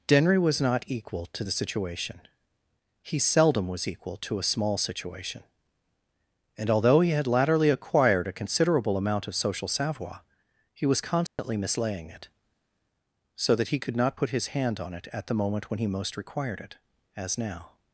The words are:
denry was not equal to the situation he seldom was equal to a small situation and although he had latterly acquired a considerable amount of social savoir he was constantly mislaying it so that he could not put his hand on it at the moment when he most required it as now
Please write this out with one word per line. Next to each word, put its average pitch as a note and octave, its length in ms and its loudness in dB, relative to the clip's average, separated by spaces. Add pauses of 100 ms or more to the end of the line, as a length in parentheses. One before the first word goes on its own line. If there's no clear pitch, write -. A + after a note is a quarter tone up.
denry D#3+ 320 6
was E3 200 2
not B2 280 2
equal G2 400 -6
to - 160 -8
the G2 100 -4
situation - 680 -4 (800)
he - 160 -6
seldom C3+ 500 4
was F2+ 180 -6
equal F2+ 320 -6
to - 200 -4
a F#2 60 -4
small G#2 340 0
situation - 640 -8 (1120)
and A2 120 -2
although A2+ 300 6
he F3 100 4
had D3 180 0
latterly D3+ 420 4
acquired A2+ 580 4
a F#2 40 -6
considerable A2+ 680 0
amount G#2 300 -2
of G2+ 80 -10
social G2 320 -4
savoir - 540 -6 (520)
he - 120 -4
was C3+ 160 2
constantly E3 540 -2
mislaying G2+ 540 -2
it - 180 -18 (1080)
so - 200 2
that A2+ 120 0
he C#3+ 120 -2
could A#2 160 -6
not B2 220 0
put C3 160 -2
his B2 160 -2
hand B2+ 320 -2
on F2 140 -8
it F2 200 -12
at A2 140 -8
the B2 80 -2
moment G#2 340 -2
when G#2 100 -4
he A2 100 -2
most G2 300 -4
required A#2+ 440 -8
it - 160 -16 (400)
as F#2 220 -4
now F#2 380 -6 (160)